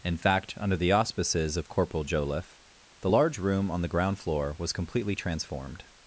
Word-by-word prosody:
In 85 -1 -1
fact, 95 +2 +2
under 100 -2 0
the 90 +1 +2
auspices 90 -7 +2
of - - -4
Corporal 80 - 0
Joliffe, 70 -1 -3 0.4
the - - 0
large 155 0 +5
room 95 +1 +1
on 90 0 -2
the 85 - -1
ground 95 +4 +1
floor 75 -4 -2
was 85 -1 -1
completely 100 +3 -2
transformed. 75 - -6
90 Hz, 180 wpm, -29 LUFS, 80-100 Hz, 0.4 s, large